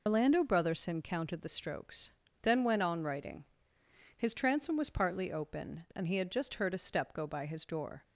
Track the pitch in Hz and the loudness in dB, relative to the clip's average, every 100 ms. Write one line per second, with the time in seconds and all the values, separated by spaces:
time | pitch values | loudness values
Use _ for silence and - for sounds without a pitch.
0 | 214 220 254 294 294 185 165 165 - 165 | 4 4 6 6 6 4 4 0 0 -2
1 | - 170 160 160 160 - - 147 - - | -2 -4 -2 -6 -6 -6 -6 -8 -6 -6
2 | - _ _ _ 220 247 240 214 180 170 | -6 _ _ _ 2 4 4 2 2 0
3 | 156 139 - - - _ _ _ _ - | -2 -4 -6 -12 -16 _ _ _ _ -20
4 | - _ 233 - 254 294 320 302 302 - | -20 _ -4 0 2 2 0 0 0 2
5 | 185 185 185 156 151 151 - 151 165 - | 0 2 -2 -4 -4 -6 -8 -10 -10 -4
6 | 175 190 185 240 - - 190 185 - 170 | 0 0 0 -2 -4 -2 -2 -2 -2 -2
7 | 135 - 151 147 147 160 - 160 139 - | -2 -6 -4 -4 -6 -8 -6 -4 -6 -10
8 | _ | _